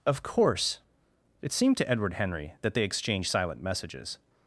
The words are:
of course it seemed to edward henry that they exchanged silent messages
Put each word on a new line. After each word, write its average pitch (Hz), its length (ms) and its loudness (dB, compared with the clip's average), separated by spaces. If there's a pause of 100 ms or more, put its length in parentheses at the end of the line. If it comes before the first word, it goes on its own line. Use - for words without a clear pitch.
of 139 180 0
course - 560 2 (640)
it 139 100 -4
seemed 262 260 4
to - 120 0
edward 104 240 2
henry 87 480 -4
that 107 120 0
they 117 100 2
exchanged 95 460 -2
silent 85 320 -2
messages 85 560 -6 (300)